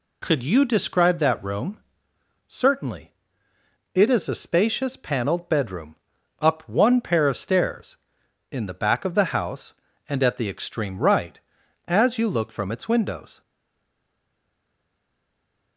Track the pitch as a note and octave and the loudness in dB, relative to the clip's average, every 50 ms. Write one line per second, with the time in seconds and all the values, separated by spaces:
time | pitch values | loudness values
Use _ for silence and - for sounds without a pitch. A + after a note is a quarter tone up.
0 | _ _ _ _ - - D#3+ C3+ A#2+ C#3 G3 C4+ C#4 A3+ A#3+ G#3 - - - F#3+ | _ _ _ _ 0 0 0 0 2 2 2 2 2 2 0 -2 -2 0 2 4
1 | E3+ F3+ F3 D3 D3+ C3+ A2+ - F#2+ G2 G2+ G2+ B2 F3+ G#3+ - _ _ _ _ | 4 4 4 2 2 2 2 0 -2 -4 -4 -2 -4 -6 -8 -10 _ _ _ _
2 | _ _ _ _ _ _ _ _ _ _ - - - C4+ C4+ - - B2+ F#2+ D#2 | _ _ _ _ _ _ _ _ _ _ -6 0 2 2 2 0 -4 -8 -8 -8
3 | D2 _ _ _ _ _ _ _ _ _ _ _ _ _ _ _ _ _ _ F#3 | -12 _ _ _ _ _ _ _ _ _ _ _ _ _ _ _ _ _ _ 4
4 | G3+ A3+ C4 G#3+ - - A#2 - - - - E3+ G#3 A3+ - - C4 B3+ - - | 4 6 4 2 2 0 -4 -4 -2 0 2 2 2 2 0 -2 -2 -4 -6 -8
5 | - - D3 B2+ A#2+ C#3 E3 F3 - _ D#3+ D3 C3 G2+ F#2 F2 D#2 D#2 D#2 _ | -6 -4 -2 0 0 0 -2 -2 0 _ 0 0 0 -2 -6 -8 -10 -12 -18 _
6 | _ _ _ _ _ _ _ - D3+ D#3+ D#3 - - - G#2 C3+ G3 A#3+ B3+ B3 | _ _ _ _ _ _ _ 2 2 2 2 0 -14 -4 2 2 4 4 4 2
7 | - - F3 E3 D3+ C#3+ B2+ - - - F#3+ F#3 C3+ F2 D2+ - - - - _ | 0 0 0 2 2 2 0 -2 -2 0 0 0 0 0 -4 -10 -14 -16 -18 _
8 | _ _ _ _ _ _ _ _ _ _ - C3 A2 F#2 F2+ - A2 G#2 A2+ - | _ _ _ _ _ _ _ _ _ _ -6 -6 -4 -4 -4 -2 0 0 0 0
9 | - F#3 E3+ G#3 F#3 - - A2 F2+ F2 A#2+ - - - _ _ _ _ _ _ | -2 -2 0 0 0 0 -2 -2 -2 -4 -6 -8 -12 -16 _ _ _ _ _ _
10 | _ - C#3+ C3+ C3 B2 A#2+ - A#2 G2 F2+ - - - - A#2 G#2+ G2 F#2+ F#2+ | _ -6 -2 2 2 0 2 0 -4 -4 -4 -6 -8 -8 -6 -6 -6 -6 -4 0
11 | B2 F#3 G#3 C#3 F2 - _ - _ _ _ _ _ _ _ _ _ - E3+ G3 | 2 2 2 2 -2 -6 _ -20 _ _ _ _ _ _ _ _ _ -2 0 2
12 | A#3+ B3+ - - A#3 A3 D#3 A#2 A2 - - - G2+ F#2+ A2+ - - - A#3 A#3+ | 2 2 0 -2 -2 0 0 -2 -2 -2 -4 -6 -4 -4 -4 -6 -2 0 0 0
13 | G3+ A2+ F2+ - - - - - _ _ _ _ _ _ _ _ _ _ _ _ | 0 -2 -6 -8 -10 -16 -20 -20 _ _ _ _ _ _ _ _ _ _ _ _
14 | _ _ _ _ _ _ _ _ _ _ _ _ _ _ _ _ _ _ _ _ | _ _ _ _ _ _ _ _ _ _ _ _ _ _ _ _ _ _ _ _
15 | _ _ _ _ _ _ _ _ _ _ _ _ _ _ _ | _ _ _ _ _ _ _ _ _ _ _ _ _ _ _